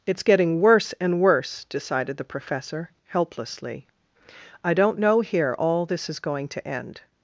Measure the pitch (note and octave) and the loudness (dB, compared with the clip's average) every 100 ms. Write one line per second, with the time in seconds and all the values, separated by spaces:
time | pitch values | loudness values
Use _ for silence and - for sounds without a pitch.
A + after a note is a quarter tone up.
0 | - F#3+ - F#3+ E3+ E3 G#3 A3 - - | -4 0 4 4 4 4 6 6 4 -2
1 | F3+ F3 F#3+ C#3+ - - - C#3 - C3 | 0 2 2 2 -2 -14 -8 -8 -4 -4
2 | C3 C#3 C3+ C#3 - C3+ - D#3 E3+ _ | -2 -8 -10 -10 -6 -8 -6 -10 -10 _
3 | _ F3+ E3+ - A2+ - B2 B2+ - _ | _ -2 -2 -4 -10 -10 -10 -12 -16 _
4 | _ _ - - - - F3 E3+ G3+ G#3+ | _ _ -20 -20 -20 -6 0 2 2 2
5 | G#3+ A3+ A3 F#3 C#3 - D#3+ E3+ E3+ F3 | 2 2 2 0 0 0 0 0 0 -4
6 | - D#3 D#3+ C#3+ C#3+ - - C3 B2 - | -6 -8 -6 -6 -6 -8 -6 -8 -8 -16
7 | _ _ | _ _